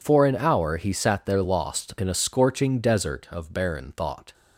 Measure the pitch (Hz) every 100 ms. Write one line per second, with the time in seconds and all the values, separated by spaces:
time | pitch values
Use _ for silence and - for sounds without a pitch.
0 | - 147 143 127 151 123 78 82 101 92
1 | 117 101 - 98 90 90 73 - - -
2 | 92 87 - 131 131 - 135 131 113 107
3 | - 67 - 87 80 85 92 76 65 -
4 | 78 64 - _ _